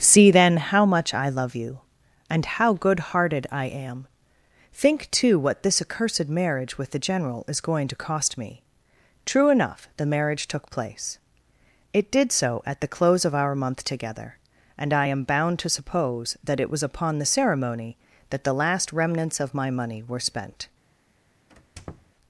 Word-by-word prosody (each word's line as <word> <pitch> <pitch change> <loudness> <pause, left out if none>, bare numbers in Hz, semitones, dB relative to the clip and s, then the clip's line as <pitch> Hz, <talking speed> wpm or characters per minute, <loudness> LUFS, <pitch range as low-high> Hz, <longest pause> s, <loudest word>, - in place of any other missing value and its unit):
See, 205 -1 +12
then, 180 -2 +7
how 200 +6 +4
much 170 -4 +2
I 135 +1 -1
love 130 -2 -4
you, 120 +2 -8 0.5
and 160 0 0
how 230 +6 +2
good 195 0 +1
hearted 165 -4 -1
I 140 -1 -4
am! 130 -1 -10 0.7
Think, 285 +1 +2
too, 235 -7 +5
what 140 -2 -1
this 195 -2 +4
accursed 210 -1 -2
marriage 150 -6 -2
with 135 -2 -8
the 145 - -5
General 140 -6 -4
is 145 0 -3
going 155 -4 -2
to 135 - -7
cost 155 0 -2
me!" - - -13 0.6
True 280 +2 +5
enough, 260 -4 0
the 150 - -3
marriage 150 0 -1
took 150 - -8
place. - - -7 0.7
It 205 0 +1
did 265 0 +2
so 120 -4 +1
at 140 0 -7
the 150 - -2
close 175 +2 +3
of 165 -4 0
our 140 0 0
month 130 -1 -4
together, 115 -5 -8 0.4
and 150 +1 -5
I 145 -1 +3
am 135 -1 -2
bound 160 +5 0
to 170 - -4
suppose 130 -6 -2
that 140 -2 -1
it - - -3
was 155 0 -3
upon 155 +2 -3
the 145 - -4
ceremony 125 - 0 0.3
that 135 +1 -7
the 135 - +1
last 170 +4 0
remnants 165 -1 -1
of 140 -2 -5
my 135 -1 -3
money 115 -3 -6
were 125 0 -7
spent. 130 +2 -6
150 Hz, 170 wpm, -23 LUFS, 135-175 Hz, 0.7 s, See